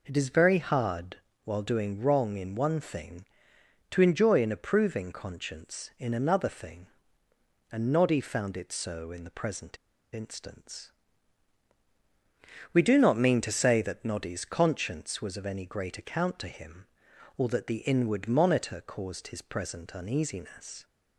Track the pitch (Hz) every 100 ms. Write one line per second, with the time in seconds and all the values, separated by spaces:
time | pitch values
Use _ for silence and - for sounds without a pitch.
0 | - 139 131 165 180 185 - 143 110 85
1 | 90 - _ _ - 104 104 117 104 101
2 | 127 143 110 101 92 101 151 160 - 98
3 | 85 87 - _ _ _ _ _ _ -
4 | 180 165 220 175 110 107 - 208 214 -
5 | 90 - 101 85 - 80 - - - _
6 | 123 117 143 190 104 - 82 82 92 _
7 | _ _ _ _ _ _ _ 113 117 156
8 | 175 151 - 117 101 95 82 - - 82
9 | 82 87 85 - 113 95 90 - _ _
10 | _ 113 110 - - - - - - _
11 | _ _ _ _ _ _ _ _ _ _
12 | _ _ _ _ - - - 170 170 285
13 | 220 110 127 123 113 - 127 113 98 90
14 | 113 104 90 87 - - 165 143 - 90
15 | - - 104 98 98 98 90 104 92 -
16 | - - 180 - - - 78 85 - _
17 | _ - - - 123 113 - 110 - 131
18 | 117 101 110 127 185 147 - 85 - -
19 | 95 90 - 90 - 107 90 87 82 92
20 | 92 139 156 95 - - - - - _
21 | _